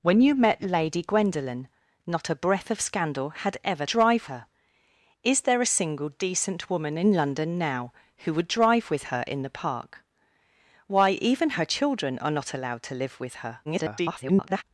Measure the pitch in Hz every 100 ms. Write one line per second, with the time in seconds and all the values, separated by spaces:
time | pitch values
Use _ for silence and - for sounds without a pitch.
0 | 170 208 269 277 226 - 196 175 160 170
1 | - 214 208 165 135 123 135 _ _ _
2 | - 170 - 160 180 196 - 220 - 196
3 | 160 135 139 - 202 - 196 156 147 233
4 | 226 233 - 127 104 _ _ _ _ _
5 | _ _ 240 269 - 247 240 - 170 147
6 | 147 _ 185 180 - 185 - 180 151 156
7 | 202 185 143 139 156 175 160 127 123 _
8 | _ _ - 160 175 226 226 233 - -
9 | - 123 - 139 135 - 160 123 - -
10 | _ _ _ _ _ _ _ _ _ 196
11 | 196 196 233 262 320 175 160 - 285 254
12 | 143 131 143 151 - 135 127 117 - 127
13 | 131 - 127 - 117 117 151 165 160 107
14 | 170 - 131 190 - 190 -